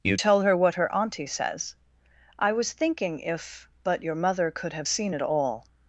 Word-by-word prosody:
You 100 0 +3
tell 200 - +5
her 195 -2 +6
what 180 0 +4
her 170 -2 +3
auntie 200 -8 -1
says... 65 - -4 0.6
I 205 +1 +3
was 235 0 0
thinking 215 - -1
if 165 +3 -7
but 180 -2 0
your 160 -1 -4
mother 180 0 +1
could 160 0 -7
have 155 -2 -4
seen 205 +3 +1
it 145 - -3
all!" 135 -7 -1
175 Hz, 195 wpm, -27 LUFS, 155-200 Hz, 0.6 s, her